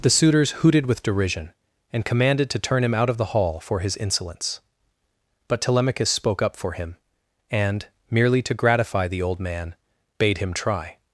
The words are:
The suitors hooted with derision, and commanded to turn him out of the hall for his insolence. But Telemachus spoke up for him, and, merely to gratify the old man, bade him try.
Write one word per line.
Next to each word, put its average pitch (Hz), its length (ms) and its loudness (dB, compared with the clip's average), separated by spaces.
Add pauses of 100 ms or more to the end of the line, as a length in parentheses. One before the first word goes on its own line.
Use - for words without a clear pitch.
The 139 80 2
suitors 151 420 4
hooted 156 360 6
with 120 160 -2
derision, 92 480 -2 (420)
and 117 100 -2
commanded 135 460 2
to - 100 -4
turn 127 240 0
him 117 120 0
out 117 120 2
of 123 100 -2
the 113 80 -2
hall 87 340 0
for 95 220 -4
his 98 160 -4
insolence. - 600 -6 (880)
But 123 140 -2
Telemachus 123 480 0
spoke - 320 -2
up 107 160 -2
for 90 160 -6
him, 85 240 -8 (540)
and, 104 340 -2 (260)
merely 123 320 4
to 120 120 -4
gratify 117 540 2
the 90 120 -4
old 90 200 -4
man, 85 340 -6 (420)
bade 104 220 2
him 92 160 -4
try. 87 420 -4 (180)